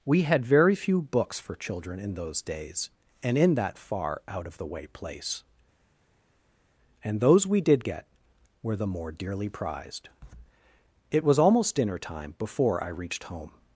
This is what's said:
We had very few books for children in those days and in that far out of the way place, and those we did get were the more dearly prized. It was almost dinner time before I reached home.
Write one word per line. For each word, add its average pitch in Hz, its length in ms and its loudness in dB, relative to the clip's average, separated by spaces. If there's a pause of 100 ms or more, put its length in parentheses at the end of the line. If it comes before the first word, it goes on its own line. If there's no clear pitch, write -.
We 165 200 2
had 147 200 2
very 151 300 6
few 190 280 0
books 127 380 -2
for - 160 -10
children 90 440 -8
in 101 160 -6
those 82 260 -6
days 78 480 -8 (320)
and 123 160 0
in 170 180 4
that 101 220 -4
far 82 500 -6
out 90 200 -8
of 78 100 -14
the 87 80 -8
way 78 220 -10
place, - 560 -12 (1600)
and 104 180 -2
those 175 260 8
we 196 140 2
did 147 240 4
get 80 220 -8 (540)
were 113 140 -2
the 101 120 -4
more 82 260 -6
dearly 98 360 -6
prized. 76 600 -8 (1000)
It 156 140 2
was 143 160 4
almost 208 380 4
dinner 104 200 0
time 78 400 -10
before 107 460 0
I 87 60 -6
reached 85 360 -8
home. 78 280 -12 (220)